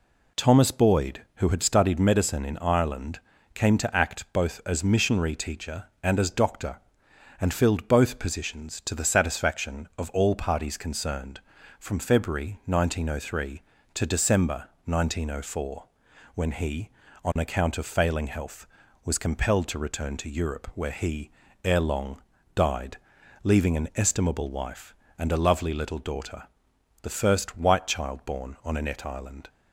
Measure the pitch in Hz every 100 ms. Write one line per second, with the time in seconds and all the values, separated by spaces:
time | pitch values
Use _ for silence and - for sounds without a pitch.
0 | _ _ _ - 123 127 131 - 113 87
1 | 67 - - - 90 82 - 107 95 85
2 | 98 104 - 73 69 82 87 87 80 67
3 | 71 82 _ _ _ - 110 107 - 92
4 | 82 - - 98 85 - - 85 98 110
5 | - 104 82 78 - 80 - 82 - _
6 | 92 98 92 - 110 - 73 - _ _
7 | _ _ - - 90 - 120 104 - 120
8 | 127 - 87 85 - 76 78 - - 76
9 | - 101 82 - 82 - - 69 76 -
10 | 82 95 98 98 - 80 76 - 85 73
11 | 80 69 65 69 _ _ - - - 95
12 | - 120 87 76 78 101 - 90 87 -
13 | 80 76 - 80 69 71 _ _ _ -
14 | 80 90 - 101 82 67 - _ - 85
15 | 82 87 76 71 73 80 69 69 - _
16 | _ _ - - 80 67 82 76 107 _
17 | - - - 82 85 - 85 87 82 -
18 | 85 78 76 - 71 - - _ _ _
19 | - - 87 78 - 101 85 80 76 -
20 | 73 71 80 73 82 67 - - 73 -
21 | 92 76 71 _ _ _ 92 87 80 69
22 | 69 67 _ _ _ - 78 64 67 -
23 | _ _ - - 98 104 87 78 78 -
24 | 101 - 87 78 71 67 64 - - _
25 | _ - 82 82 85 87 85 78 76 78
26 | 73 69 - - - _ _ _ _ _
27 | - - 104 98 - 87 87 92 - -
28 | 69 67 - 67 65 67 85 76 73 67
29 | 76 67 65 67 - _ _